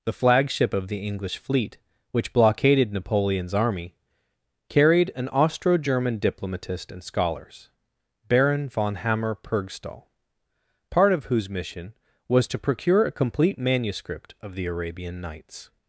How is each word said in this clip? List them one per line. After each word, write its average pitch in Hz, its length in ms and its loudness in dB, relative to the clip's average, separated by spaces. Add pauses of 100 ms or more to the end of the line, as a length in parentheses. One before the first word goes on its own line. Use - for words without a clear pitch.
The 110 80 -2
flagship 127 600 2
of 95 140 -2
the 101 180 -6
English 101 320 -6
fleet 131 400 -2 (340)
which - 220 -2
blockaded 120 580 4
Napoleon's 98 600 0
army 98 420 -2 (760)
carried 165 460 4
an 131 140 -6
Austro 165 480 2
German 127 400 0
diplomatist 95 760 -4
and 92 120 -14
scholars, - 680 -6 (580)
Baron 139 420 2
von 104 260 -2
Hammer 110 400 -2
Purgstall, - 720 -6 (840)
part 196 220 4
of 156 140 -2
whose 107 240 0
mission 92 440 -8 (340)
was 123 200 4
to 117 100 -6
procure 180 460 2
a 147 80 -2
complete 143 460 0
manuscript 123 840 -4
of 95 120 -12
the 90 120 -4
'Arabian 87 540 -6
Nights.' - 500 -12 (180)